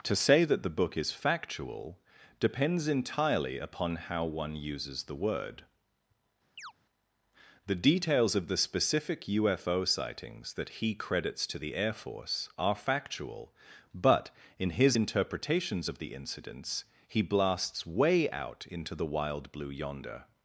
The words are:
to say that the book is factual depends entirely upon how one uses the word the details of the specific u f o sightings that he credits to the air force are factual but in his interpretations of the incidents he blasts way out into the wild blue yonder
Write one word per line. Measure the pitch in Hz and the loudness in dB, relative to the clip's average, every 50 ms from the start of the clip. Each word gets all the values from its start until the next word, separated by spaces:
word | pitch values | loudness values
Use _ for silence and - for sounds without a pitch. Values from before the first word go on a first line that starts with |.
| - | 0
to | - 107 | 0 0
say | - - - 139 160 170 | 2 6 8 8 8 8
that | 147 135 98 - | 4 2 2 2
the | 92 | -2
book | 78 92 90 78 - | 2 2 0 2 2
is | 82 73 - | -2 -2 -2
factual | - - - 143 165 165 - - - - 71 62 57 52 53 71 92 _ _ _ - - - - - _ | -6 -2 0 0 0 0 -4 -10 -8 -8 -6 -6 -6 -8 -8 -10 -12 _ _ _ -20 -20 -20 -20 -4 _
depends | - 107 - - 139 160 175 175 147 | 0 0 2 2 2 2 2 0 0
entirely | 151 147 135 123 - - - 156 151 127 85 69 64 65 60 | 2 0 0 0 -2 0 0 2 4 4 2 2 0 -2 -6
upon | 73 - - - 90 85 85 | -6 -8 -4 -2 0 0 0
how | 82 87 - 87 85 85 | -4 -4 -4 -2 -2 0
one | 82 78 78 78 76 78 | 0 -2 -2 -4 -4 -4
uses | 76 73 73 71 69 69 71 67 67 - | -6 -4 -6 -6 -6 -6 -8 -8 -10 -8
the | - 71 | -8 -6
word | 71 92 107 98 64 50 52 55 - - _ _ _ _ _ _ _ _ _ _ _ _ _ _ _ _ _ _ - 1077 1077 - _ _ _ _ _ _ _ _ _ _ _ _ - - - - - _ | -2 -2 0 0 -2 -4 -6 -10 -14 -20 _ _ _ _ _ _ _ _ _ _ _ _ _ _ _ _ _ _ -16 -16 -16 -18 _ _ _ _ _ _ _ _ _ _ _ _ -20 -20 -20 -20 -16 _
the | 95 98 | -2 -2
details | 87 90 135 170 185 175 165 147 127 117 101 - | 4 4 4 4 4 2 2 4 4 4 4 4
of | 101 87 | 0 0
the | - 95 | 2 0
specific | 90 - - - 90 - - - 147 - - 165 - - | 0 0 0 0 0 0 2 0 0 0 -2 -6 -4 -2
u | - 101 107 107 104 | 0 2 4 4 4
f | 95 - - | 2 2 0
o | 87 87 92 92 | 0 0 2 2
sightings | 87 - - 64 58 57 - - 58 55 57 58 - - | 0 0 0 -2 -6 -6 -10 -12 -12 -12 -12 -14 -10 -6
that | - 78 - | -6 -6 -6
he | - - 113 110 104 | -4 -2 -2 -2 -2
credits | - - - 98 90 80 76 - - - - | -2 -4 0 0 0 0 -2 -4 -4 -8 -6
to | - 73 | -6 -6
the | 73 76 60 | -6 -4 -2
air | 82 101 110 | -2 -2 -2
force | 107 - - 64 55 55 - - - - - - - | -2 -6 -10 -10 -10 -10 -6 -6 -6 -6 -6 -10 -6
are | - 85 98 101 | -2 0 0 0
factual | - - - 131 139 - - - - 73 60 55 53 57 - _ _ - - - - - _ | 0 0 -2 -2 -2 -2 -8 -8 -8 -8 -8 -8 -10 -12 -14 _ _ -20 -20 -20 -20 -20 _
but | - 92 90 131 117 - - - _ - - - - | -10 4 6 6 6 6 4 -6 _ -20 -20 -20 -4
in | _ 92 90 | _ 0 0
his | 78 113 131 139 | 4 6 6 6
interpretations | 117 117 107 - - 101 95 - - 78 - - 156 180 175 - 107 90 80 | 8 6 2 4 2 0 2 2 -2 -6 -2 -2 -2 0 0 -2 -4 -2 -2
of | 82 71 - | -4 -6 -6
the | 80 53 52 | -8 -10 -8
incidents | 69 67 - - - - - 55 64 - - - - - _ _ _ _ | -10 -10 -10 -10 -10 -12 -12 -12 -12 -8 -8 -8 -8 -8 _ _ _ _
he | _ - 113 | _ 0 0
blasts | 98 80 101 98 98 95 92 90 - - - - - | 2 4 4 4 4 4 2 0 -2 -6 -6 -10 -10
way | 85 82 104 139 165 180 175 156 - | -4 2 4 4 6 6 4 2 0
out | - 73 67 60 - _ - - | -2 -4 -6 -8 -10 _ -14 -8
into | 87 85 80 - 92 | -8 -8 -6 -6 -4
the | 78 85 | -4 -2
wild | 76 73 76 76 76 73 73 69 - | 0 0 -2 0 0 -2 -4 -6 -10
blue | - 73 73 71 | -8 -8 -6 -6
yonder | 69 69 73 71 71 69 - - 67 69 - _ _ _ | -6 -6 -6 -6 -6 -8 -8 -10 -10 -12 -14 _ _ _